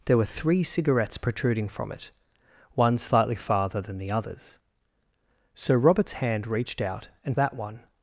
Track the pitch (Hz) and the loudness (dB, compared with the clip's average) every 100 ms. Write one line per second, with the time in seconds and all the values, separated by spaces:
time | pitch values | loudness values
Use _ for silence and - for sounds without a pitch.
0 | - 120 107 - 156 185 170 - 147 127 | 4 2 2 -2 0 2 2 0 2 2
1 | 104 - 127 - 123 110 104 - 107 - | 0 -2 -4 0 0 0 -4 -6 -8 -10
2 | - _ _ _ _ _ _ - 117 120 | -14 _ _ _ _ _ _ 2 4 4
3 | - 113 113 113 - 104 98 104 92 95 | 2 2 2 -2 0 0 0 -4 -6 -8
4 | 95 110 101 - - - _ _ _ _ | -4 -4 -4 -12 -16 -20 _ _ _ _
5 | _ _ _ _ _ - - 127 143 185 | _ _ _ _ _ -8 2 6 6 4
6 | - - 123 107 110 110 123 - 101 92 | 0 -2 -2 -2 -2 -4 -4 -4 -4 -6
7 | - _ - 127 139 131 104 110 - _ | -12 _ -4 0 -2 -4 -10 -12 -20 _